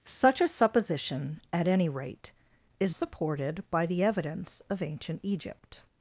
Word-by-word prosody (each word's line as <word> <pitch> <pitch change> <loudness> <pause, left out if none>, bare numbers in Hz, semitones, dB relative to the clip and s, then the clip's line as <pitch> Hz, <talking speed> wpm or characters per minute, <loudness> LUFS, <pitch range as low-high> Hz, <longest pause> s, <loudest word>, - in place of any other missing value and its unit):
Such 260 +5 +5
a 350 - +7
supposition, 165 - +1
at 170 +1 +2
any 185 -1 +5
rate, 135 -3 -7 0.5
is 190 -4 +2
supported 160 - -3
by 165 -1 +2
the 180 +1 -1
evidence 185 -4 -1
of 195 -1 -3
Ancient 160 0 -5
Egypt. 195 -6 -6
175 Hz, 140 wpm, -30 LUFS, 155-200 Hz, 0.5 s, a